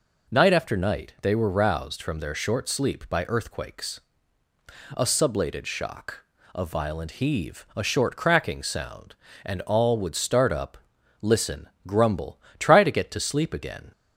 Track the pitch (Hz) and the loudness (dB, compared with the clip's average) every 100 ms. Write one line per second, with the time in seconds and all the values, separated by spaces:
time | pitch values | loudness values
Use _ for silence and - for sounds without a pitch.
0 | _ _ _ 120 185 170 - 101 95 95 | _ _ _ 4 6 6 2 0 0 -2
1 | - _ 101 110 110 92 104 73 - - | -6 _ 0 2 2 4 2 2 -4 -10
2 | - 80 76 71 - 123 - - 135 - | -6 -6 -6 -4 -2 -2 -4 -2 -2 -4
3 | - 85 - 117 - - - - - - | -4 -4 -2 -4 -4 -10 -10 -10 -12 -12
4 | _ _ _ _ _ _ - - - - | _ _ _ _ _ _ -20 -20 -12 -2
5 | 123 - 151 104 78 71 67 - - - | 0 2 2 2 -2 -4 -8 -8 -8 -10
6 | - - _ _ _ - 87 82 76 80 | -14 -16 _ _ _ -6 -4 -4 -4 -6
7 | 82 - 139 131 76 - - - 101 139 | -8 -2 0 0 -4 -10 -12 -6 -2 2
8 | 120 - 170 165 - 69 - - 64 - | 0 0 2 2 0 -8 -6 -6 -8 -12
9 | - - - - - 92 - 110 120 113 | -20 -20 -20 -16 -8 -8 0 2 4 2
10 | 90 - - 120 127 76 67 - _ _ | -2 -4 0 2 2 0 -6 -12 _ _
11 | _ _ 104 110 - 71 - _ 92 104 | _ _ 2 2 2 -6 -12 _ -2 2
12 | 113 87 67 - - - - 170 190 107 | 2 2 -6 -12 -20 -6 6 8 8 0
13 | 92 104 - 143 160 69 65 50 50 _ | -4 -6 -4 -2 -2 -4 -8 -12 -16 _
14 | _ | _